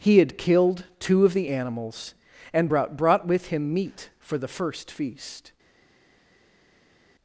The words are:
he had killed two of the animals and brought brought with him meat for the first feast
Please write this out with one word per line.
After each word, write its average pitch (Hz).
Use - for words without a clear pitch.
he 208
had 151
killed 180
two 190
of 185
the 185
animals 120
and 165
brought 143
brought 165
with 180
him 147
meat -
for -
the 127
first -
feast -